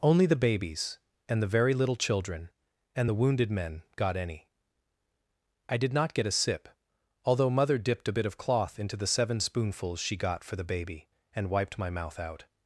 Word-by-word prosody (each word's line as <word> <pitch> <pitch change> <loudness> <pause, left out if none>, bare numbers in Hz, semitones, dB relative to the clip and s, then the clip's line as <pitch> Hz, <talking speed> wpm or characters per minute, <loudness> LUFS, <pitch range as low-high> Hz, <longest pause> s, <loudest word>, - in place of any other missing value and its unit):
Only 165 +5 +8
the 165 -2 +5
babies, 105 - 0 0.3
and 115 -2 +2
the - - 0
very 115 +6 +4
little 130 -1 +2
children, 90 -6 -1 0.5
and 125 -2 +2
the 110 - +2
wounded 125 0 +3
men, 85 -6 -4
got 95 -1 0
any. 85 -4 -7 1.2
I 120 - +1
did 135 +2 0
not 150 +2 +2
get 115 - +1
a 105 - -1
sip, - - +2 0.6
although 125 +1 +4
mother 140 +2 +4
dipped 120 +2 -2
a - - +2
bit 115 -2 0
of 100 - -4
cloth 120 -6 0
into 105 0 -5
the 100 -1 -4
seven 120 +1 +2
spoonfuls 95 -5 -2
she - - -1
got - - -3
for - - -8
the 95 - -6
baby 85 -3 -6 0.3
and 100 -3 -3
wiped 100 0 -1
my 90 - -3
mouth 85 -2 -7
out. 80 -2 -8
105 Hz, 195 wpm, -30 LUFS, 90-125 Hz, 1.2 s, Only